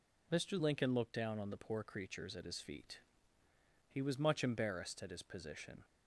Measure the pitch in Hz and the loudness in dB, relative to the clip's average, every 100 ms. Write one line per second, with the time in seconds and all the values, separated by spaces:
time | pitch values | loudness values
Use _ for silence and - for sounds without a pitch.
0 | _ _ _ 170 - 196 151 143 131 123 | _ _ _ 0 2 2 4 4 4 4
1 | 117 120 113 107 101 101 - 110 104 110 | 2 0 0 0 -2 -6 -2 -2 -2 -8
2 | 95 - 90 - 85 87 - 71 - - | -6 -6 -6 -6 -6 -6 -6 -8 -10 -16
3 | _ _ _ _ _ _ _ _ _ 139 | _ _ _ _ _ _ _ _ _ 0
4 | 139 131 156 151 131 117 107 90 92 - | 0 4 4 6 4 4 2 0 -4 -6
5 | 95 87 - 95 82 - - - - _ | -6 -8 -8 -8 -6 -8 -10 -14 -16 _